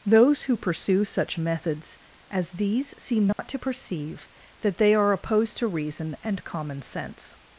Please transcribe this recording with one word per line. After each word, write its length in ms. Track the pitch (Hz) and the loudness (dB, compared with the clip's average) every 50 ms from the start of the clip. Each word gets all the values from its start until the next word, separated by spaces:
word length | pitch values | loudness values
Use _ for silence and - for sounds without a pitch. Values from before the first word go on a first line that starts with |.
| _ | _
Those 380 | 202 214 220 240 285 294 - - | 6 8 8 8 8 6 2 2
who 140 | - 247 | 0 -2
pursue 480 | - - 185 170 - - - 190 196 208 | 0 0 0 0 2 2 2 4 2 2
such 320 | - - 196 156 - - | 0 0 -2 -2 -2 -2
methods 600 | 170 160 165 165 160 - 170 151 151 165 - - - - - - - - - | -4 -2 -2 -2 -2 -2 -4 -4 -2 -6 -10 -10 -10 -18 -20 -20 -20 -18 -6
as 200 | - 190 170 - | -4 -4 -4 -4
these 440 | - 175 208 202 208 247 285 - - | -2 -2 -2 0 0 0 -2 -4 -6
seem 300 | - - - - 214 208 | -6 -4 0 2 2 2
not 240 | 196 208 - - - | 2 0 -2 -6 -8
to 100 | - | -8
perceive 720 | 254 - 262 254 - - - 190 156 147 156 160 - - - - - - - - - | -4 -4 -4 -4 -4 -6 -6 -4 -4 -4 -8 -8 -12 -16 -20 -20 -20 -20 -20 -16 -2
that 180 | - 208 180 | -2 -2 2
they 160 | - 220 208 214 | 4 4 4 6
are 200 | 214 202 202 202 | 6 4 4 2
opposed 420 | 185 - - 226 208 226 220 - | 0 0 0 2 2 2 0 -2
to 100 | - 247 | -4 -4
reason 500 | 214 175 160 151 156 151 - 160 160 160 - - | -2 -2 -4 -4 -4 -6 -6 -6 -6 -8 -6 -4
and 200 | 220 202 190 - | -6 -6 -4 -6
common 380 | - - 165 151 147 139 139 | -8 -8 -6 -6 -6 -6 -6
sense. 560 | - - - 180 139 139 - - - - - - - - - | -4 -4 -4 -4 -8 -8 -12 -10 -12 -12 -12 -14 -20 -20 -20